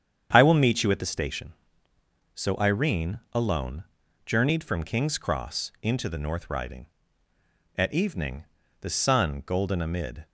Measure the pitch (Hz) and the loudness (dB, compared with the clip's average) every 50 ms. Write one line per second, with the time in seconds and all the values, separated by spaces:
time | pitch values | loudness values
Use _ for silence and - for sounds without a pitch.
0 | _ _ _ _ _ _ - 117 131 156 165 151 139 120 113 - - 101 98 95 | _ _ _ _ _ _ 8 8 8 8 6 6 6 4 4 2 2 2 2 0
1 | 101 - - - 113 - - - - 69 - _ _ _ _ _ _ _ _ _ | -2 -6 -4 -4 -4 -4 -4 -8 -12 -14 -20 _ _ _ _ _ _ _ _ _
2 | _ _ _ _ _ _ _ - - 98 95 - 104 101 101 104 143 160 107 85 | _ _ _ _ _ _ _ -4 -2 -2 0 2 2 2 2 2 0 0 0 0
3 | 80 85 107 120 _ _ - 120 117 107 85 73 67 64 65 - - _ _ _ | -2 -2 -4 -8 _ _ -4 -2 0 0 0 -2 -2 -6 -8 -10 -12 _ _ _
4 | _ _ _ _ _ - - 113 123 139 160 160 - - 104 85 78 - - 117 | _ _ _ _ _ 0 2 2 4 2 2 0 -2 -4 -4 -4 -2 -2 -2 -2
5 | 139 156 147 - - - 76 65 60 - - - - - _ _ - 107 123 131 | 0 -2 -4 -4 -2 -2 -2 -2 -4 -8 -8 -8 -8 -8 _ _ -4 -2 -2 -2
6 | - 104 82 78 73 76 80 85 - - 73 65 62 62 64 62 64 _ _ _ | -4 -4 -4 -4 -4 -4 -4 -4 -6 -6 -6 -6 -6 -8 -10 -14 -16 _ _ _
7 | _ _ _ _ _ _ _ _ _ _ _ _ _ _ _ - 92 - - 160 | _ _ _ _ _ _ _ _ _ _ _ _ _ _ _ -2 -2 0 0 0
8 | 208 202 - 90 76 67 64 73 - _ _ _ _ _ _ _ - 92 - - | -2 0 -2 -4 -4 -4 -6 -10 -14 _ _ _ _ _ _ _ -8 -4 -2 0
9 | - - 131 123 95 78 71 71 - - 92 92 101 92 98 87 82 80 85 90 | 2 2 4 2 2 0 -2 -6 -4 -2 0 0 0 0 0 -2 -2 -2 -2 -4
10 | 78 62 60 76 78 _ | -4 -6 -8 -12 -16 _